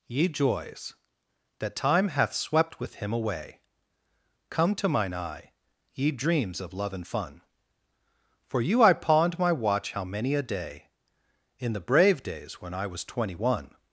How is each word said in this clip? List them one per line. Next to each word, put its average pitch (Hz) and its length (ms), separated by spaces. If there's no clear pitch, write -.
Ye 135 200
joys, 127 680
that 107 160
Time 175 340
hath 135 240
swept - 460
with - 160
him 104 180
away, 101 480
Come 180 260
to 196 140
mine 104 240
eye, 85 380
ye 139 180
dreams 131 480
of 90 140
love 98 200
and 90 140
fun: 82 360
For 123 140
you 196 200
I 185 120
pawned 165 440
my 175 160
watch 104 400
how 101 140
many 107 300
a 143 80
day, 85 480
In 120 140
the 104 80
brave 156 420
days 76 380
when 90 140
I 95 120
was 87 180
twenty 104 300
one! 98 420